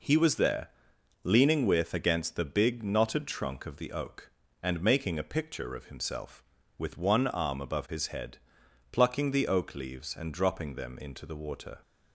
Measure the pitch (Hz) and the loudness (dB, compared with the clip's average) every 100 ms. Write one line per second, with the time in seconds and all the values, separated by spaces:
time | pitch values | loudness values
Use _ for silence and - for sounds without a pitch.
0 | - 151 160 - 82 52 - _ _ _ | 4 6 6 4 2 2 -6 _ _ _
1 | _ _ 87 113 143 156 113 82 82 87 | _ _ 4 6 6 4 4 4 2 0
2 | 85 85 80 - 76 101 117 120 107 107 | 2 2 -2 -4 -2 2 2 0 0 2
3 | 113 151 147 - 67 67 - 73 85 80 | 2 0 -6 -6 -6 -6 -12 -10 -8 -6
4 | 67 - - _ _ _ 92 85 98 135 | -8 -12 -20 _ _ _ -4 0 2 2
5 | 101 80 - 156 - - 64 64 - - | 0 -4 -2 -6 -6 -8 -8 -8 -12 -10
6 | - 60 50 - _ _ _ - 80 - | -6 -6 -8 -18 _ _ _ -8 -6 -2
7 | 90 110 131 - 76 67 67 76 - 80 | 2 2 2 -2 -2 -2 -4 -4 -4 -8
8 | - 69 60 - _ _ _ _ _ - | -6 -8 -10 -14 _ _ _ _ _ 2
9 | 123 - 143 139 - 95 - 69 67 65 | 4 4 0 0 2 0 0 -8 -8 -8
10 | - - 80 82 92 - 78 65 62 64 | -12 -8 -8 0 0 0 -8 -6 -8 -8
11 | 69 67 78 76 76 71 - 62 _ _ | -12 -12 -10 -8 -8 -8 -12 -16 _ _
12 | _ | _